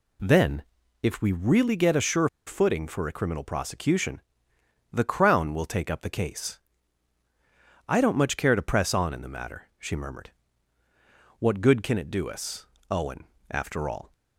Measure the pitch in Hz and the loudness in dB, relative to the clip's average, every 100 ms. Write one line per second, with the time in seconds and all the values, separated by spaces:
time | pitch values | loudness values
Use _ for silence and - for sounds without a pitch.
0 | _ _ 95 170 90 69 - _ _ _ | _ _ 4 4 4 -2 -10 _ _ _
1 | 113 - 107 87 98 208 247 202 170 156 | -2 0 -2 0 4 4 4 2 2 2
2 | - 170 160 _ - - 196 80 78 - | 0 0 0 _ -20 0 0 2 -4 -4
3 | 78 - 92 78 71 76 67 - - 185 | -6 -4 -4 -4 -4 -6 -6 -4 0 0
4 | - 65 _ _ _ _ _ _ _ 113 | -2 -8 _ _ _ _ _ _ _ -4
5 | 117 - 196 131 78 78 80 95 78 82 | -2 4 4 4 2 -4 -4 -4 -4 -6
6 | 87 - 80 - - - _ _ _ _ | -6 -6 -6 -6 -12 -12 _ _ _ _
7 | _ _ _ _ _ _ _ _ - 196 | _ _ _ _ _ _ _ _ 0 2
8 | 262 139 143 - 139 110 - 110 92 98 | 4 2 0 2 2 2 2 0 2 0
9 | 85 64 64 65 60 53 _ _ - 73 | 0 -4 -10 -10 -10 -12 _ _ -8 -6
10 | 69 64 - _ _ _ _ _ _ _ | -6 -12 -18 _ _ _ _ _ _ _
11 | _ _ _ _ 113 101 123 127 101 110 | _ _ _ _ -2 4 4 4 2 -2
12 | 71 101 71 - - - _ _ _ 92 | -2 -4 -4 -8 -10 -12 _ _ _ -4
13 | 73 64 - _ _ 71 - - - 50 | -4 -8 -18 _ _ -6 -4 -4 -4 -6
14 | 50 _ _ | -12 _ _